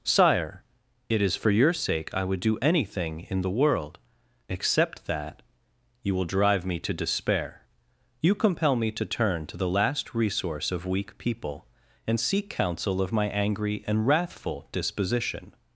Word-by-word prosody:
"Sire, - - +4 0.5
it 110 -2 +2
is 95 -3 +3
for 105 - +2
your 130 +11 +5
sake 80 - -2
I 95 - -1
would 95 0 -1
do 110 +3 +1
anything 100 - 0
in 95 -1 -1
the 95 0 -1
world, 105 - +1 0.5
except - - +1
that." - - -5 0.6
"You 100 -4 -1
will 95 0 0
drive 100 +1 +2
me 90 -2 -2
to 85 - -3
despair - - -1 0.6
you 185 +6 +5
compel 165 - +2
me 115 -2 0
to 110 - -3
turn 90 -9 -1
to - - -10
the 95 - -1
last 100 +12 +1
resource 95 -10 -1
of 90 0 -4
weak 95 +2 -3
people, 115 - -5 0.4
and 115 +1 +1
seek 200 - 0
counsel 95 +2 -1
of 95 - -2
my 105 -2 +2
angry 105 +1 -1
and 110 +1 +1
wrathful 160 +6 0
disposition." 115 +5 -2
100 Hz, 160 wpm, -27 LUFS, 95-120 Hz, 0.6 s, your